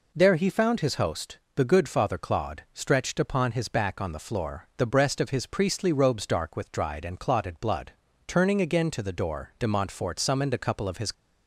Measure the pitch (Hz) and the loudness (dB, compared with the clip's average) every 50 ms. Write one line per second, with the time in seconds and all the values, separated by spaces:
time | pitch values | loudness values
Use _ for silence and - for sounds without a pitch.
0 | _ _ _ 151 180 196 190 147 185 190 - - 220 226 240 - 156 131 - - | _ _ _ 6 6 6 6 6 2 2 2 2 2 2 2 2 0 -2 0 0
1 | 107 82 76 - - - - - _ _ _ - 135 123 - 113 123 - - 139 | 0 -2 -2 -6 -10 -12 -16 -20 _ _ _ 0 2 6 4 4 4 2 2 0
2 | 107 98 95 87 - - 110 87 76 71 76 - - _ _ - - - 147 131 | 2 2 0 -6 -2 -2 0 0 0 -4 -10 -14 -16 _ _ -12 0 2 2 2
3 | - - - - 151 - - 135 127 123 104 127 110 - - 120 104 95 - - | 2 -2 -2 -2 -4 0 0 0 0 0 -2 -4 -6 -2 0 0 0 0 -2 -4
4 | 101 92 78 76 - - 117 98 82 73 71 - - _ _ - 127 113 135 135 | -6 -6 -6 -8 -8 -4 -4 -4 -4 -4 -8 -12 -16 _ _ -2 -2 2 4 2
5 | 143 135 - - 147 - - 127 - - - - 196 196 - - - 185 156 135 | 2 2 0 -2 -2 -2 -2 -4 -4 -4 -2 0 0 0 0 0 0 0 2 4
6 | 139 131 120 104 - - 117 87 82 - - - - _ - - 90 78 73 78 | 4 4 2 0 -2 -2 -2 -2 -2 -4 -6 -8 -8 _ -4 -4 -4 -4 -4 -8
7 | 80 87 92 - - - 131 110 98 92 82 - - 110 98 71 62 - - _ | -8 -8 -10 -6 -2 0 0 0 0 -4 -8 -4 -2 -2 -2 -2 -4 -12 -20 _
8 | _ _ _ _ _ - - 175 185 196 202 202 185 143 170 165 165 165 - - | _ _ _ _ _ -2 2 2 4 4 4 2 2 2 2 2 2 0 -2 -4
9 | 104 98 90 - 98 82 78 71 67 - _ _ 117 107 104 101 98 92 - - | -6 -4 -2 -2 -2 -2 -4 -6 -8 -12 _ _ -2 0 2 0 0 -2 -4 -6
10 | 104 90 82 - - - 135 135 139 139 123 107 - - 113 - 110 95 87 - | -6 -4 -4 -2 -2 0 0 0 0 -2 -2 -2 -2 -4 -2 -2 -2 -4 -4 -4
11 | 87 87 - _ _ _ _ _ _ | -6 -6 -8 _ _ _ _ _ _